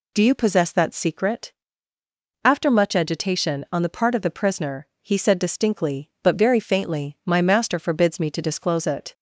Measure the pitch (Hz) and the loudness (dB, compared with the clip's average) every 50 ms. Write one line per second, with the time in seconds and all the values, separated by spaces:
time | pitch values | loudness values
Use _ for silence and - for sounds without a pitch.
0 | _ _ _ 208 208 240 277 - - 208 175 185 175 - - 185 165 - - - | _ _ _ 2 4 4 2 2 0 2 2 2 0 2 0 0 0 0 -2 -2
1 | - 165 - - 190 196 233 - - - _ _ _ _ _ _ _ _ _ _ | -4 -4 -4 -2 -4 -4 -4 -4 -10 -20 _ _ _ _ _ _ _ _ _ _
2 | _ _ _ _ _ _ _ _ _ 247 285 - - 294 240 214 202 - - 185 | _ _ _ _ _ _ _ _ _ 2 2 4 2 2 4 4 2 2 2 -2
3 | 165 - 165 - - 196 185 - - 170 143 139 139 _ - 175 170 170 - - | 0 0 -4 -4 -4 -4 -4 -2 -2 -4 -4 -4 -6 _ -4 -2 -2 -2 -2 -2
4 | 233 240 240 220 175 170 - - - 196 190 - 165 139 135 135 143 _ _ _ | -2 0 0 0 -2 -4 -4 -2 -2 -2 -2 -2 -6 -6 -6 -10 -14 _ _ _
5 | _ - 202 190 - 214 196 175 185 170 - - 220 214 208 - 170 147 139 135 | _ -4 -2 0 2 2 2 2 0 -4 -2 0 -2 -2 0 -2 -4 -4 -4 -6
6 | 147 _ _ _ _ 185 156 170 208 247 254 226 - - 196 190 190 - 165 147 | -10 _ _ _ _ 0 2 4 2 2 2 0 0 0 -2 -2 -2 -4 -6 -6
7 | 143 143 - _ _ 180 175 175 175 180 196 226 233 - - 165 - 180 160 156 | -6 -8 -12 _ _ -2 0 2 2 2 2 2 0 -2 -6 -4 -4 -4 0 2
8 | 175 170 - - 165 151 - - 160 156 151 - - 180 170 165 - 165 143 - | 2 0 2 -2 -6 -4 -4 -4 -4 -4 -6 -4 -2 -2 -2 0 -2 -4 -6 -6
9 | _ - - _ | _ -16 -20 _